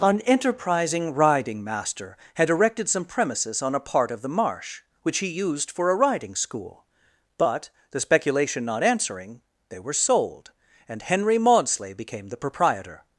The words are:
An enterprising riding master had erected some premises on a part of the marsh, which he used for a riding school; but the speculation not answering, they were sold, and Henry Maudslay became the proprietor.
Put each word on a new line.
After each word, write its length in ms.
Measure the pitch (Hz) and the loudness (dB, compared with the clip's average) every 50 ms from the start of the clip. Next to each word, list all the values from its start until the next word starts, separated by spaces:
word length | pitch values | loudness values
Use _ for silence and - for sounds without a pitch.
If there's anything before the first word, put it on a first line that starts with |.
| 196 | 6
An 180 | 196 202 214 | 4 4 2
enterprising 920 | - 247 262 254 262 262 240 247 - 180 175 170 170 156 160 170 170 160 135 | 4 2 2 4 4 0 -2 -2 -2 0 0 0 0 0 -2 -2 -2 -2 2
riding 500 | 139 156 151 147 139 120 120 107 104 101 | 4 6 6 6 4 0 -4 -8 -8 -6
master 540 | 110 107 104 101 - - - 101 95 98 _ - - _ | -6 -6 -6 -6 -6 -8 -10 -14 -16 -18 _ -20 -14 _
had 160 | - 165 156 | 0 2 2
erected 400 | 165 165 208 226 220 - 208 - | 4 4 4 2 2 -2 -4 -2
some 160 | - 190 175 | -2 -2 -4
premises 560 | - - - 226 139 113 - - 113 107 - | -4 -2 -2 -2 -2 -2 -4 -6 -4 -4 -4
on 140 | 135 135 135 | -4 -2 -2
a 40 | 139 | -4
part 300 | - - - 147 120 113 | -4 0 2 2 2 2
of 140 | 117 104 113 | -2 -8 -6
the 40 | 131 | -4
marsh, 520 | 151 208 226 143 92 87 - - - - _ _ _ _ _ | -2 0 0 0 -2 -6 -12 -16 -16 -18 _ _ _ _ _
which 160 | 165 156 - | -4 -2 -2
he 80 | 202 | -6
used 420 | 185 160 180 196 180 147 147 - - | -4 -4 -4 -2 -2 -2 -4 -6 -8
for 220 | - - 175 180 | -4 -2 0 0
a 40 | 185 | 2
riding 380 | 202 269 285 247 160 113 98 98 | 2 2 2 2 -4 -6 -8 -6
school; 520 | - - _ - 113 92 90 87 _ _ _ _ _ _ _ _ _ _ _ _ | -6 -6 _ -6 -10 -10 -10 -16 _ _ _ _ _ _ _ _ _ _ _ _
but 320 | - 165 120 113 151 - - _ _ _ _ | 0 0 0 0 -4 -8 -12 _ _ _ _
the 80 | - 135 | -8 -8
speculation 680 | - _ 160 151 - 147 135 139 147 131 - 127 120 | 2 _ 4 4 4 2 2 2 0 0 -2 -6 -6
not 160 | 117 110 113 | -4 -4 0
answering, 600 | 160 226 247 214 - - 101 92 92 101 117 120 _ _ _ _ _ _ | 2 2 2 2 -2 -6 -6 -10 -12 -16 -18 -20 _ _ _ _ _ _
they 100 | 95 92 | -16 -12
were 140 | 92 131 | -8 -6
sold, 600 | 147 - - - 254 202 120 90 76 71 _ - _ _ _ _ _ _ _ - | -2 -2 2 4 4 4 2 0 -6 -14 _ -20 _ _ _ _ _ _ _ -12
and 140 | 117 107 | -12 -10
Henry 360 | - - 175 196 202 214 226 226 | -2 0 0 2 2 2 2 4
Maudslay 540 | 226 247 240 214 147 - - - 104 98 | 6 6 6 6 6 2 -4 -4 -6 -12
became 380 | 98 101 113 - - 107 98 98 | -10 -12 -10 -10 -10 -10 -10 -10
the 80 | 120 - | -10 -6
proprietor. 680 | - 139 - - 175 160 120 98 92 90 80 - _ _ _ | -6 -6 0 2 2 2 2 0 -6 -14 -18 -20 _ _ _